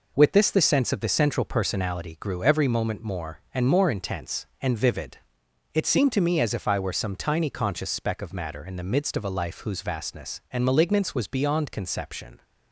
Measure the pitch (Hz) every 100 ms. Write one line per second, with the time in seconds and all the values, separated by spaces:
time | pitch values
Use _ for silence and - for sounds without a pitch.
0 | _ - 147 196 - 202 - 143 117 107
1 | 101 - 147 - 107 120 104 98 92 87
2 | 82 80 104 90 107 147 139 117 113 104
3 | 110 92 80 80 _ 131 123 175 185 101
4 | - 85 65 - - _ 131 113 123 87
5 | 71 - _ _ _ _ _ 160 - -
6 | 277 208 170 175 113 113 - 101 95 -
7 | 101 98 - 156 156 - 110 92 - -
8 | - 90 92 90 80 76 82 92 90 127
9 | 143 - 101 95 87 - 117 95 - 80
10 | - 78 69 - _ 123 127 135 170 202
11 | 190 135 104 131 143 151 147 - 92 -
12 | 76 - - 60 _ _ _